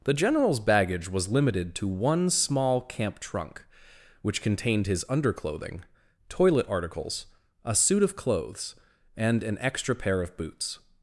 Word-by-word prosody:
The 140 - +2
general's 225 - +3
baggage 95 -5 +2
was 95 0 -2
limited 110 -10 +1
to 100 - -3
one 150 - +1
small 135 -8 +3
camp 115 -6 -6
trunk, - - -8 0.6
which 105 +1 -1
contained 105 -1 0
his 95 -3 -1
underclothing, 135 +1 -3 0.5
toilet 180 -9 +4
articles, - - -5 0.4
a 115 -2 -2
suit 190 - +6
of 195 -1 +3
clothes, - - -4 0.4
and 110 0 +1
an 105 -3 -4
extra 130 0 -1
pair 95 -6 -1
of 90 +1 -8
boots. 80 -2 -6
115 Hz, 140 wpm, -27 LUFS, 95-140 Hz, 0.6 s, suit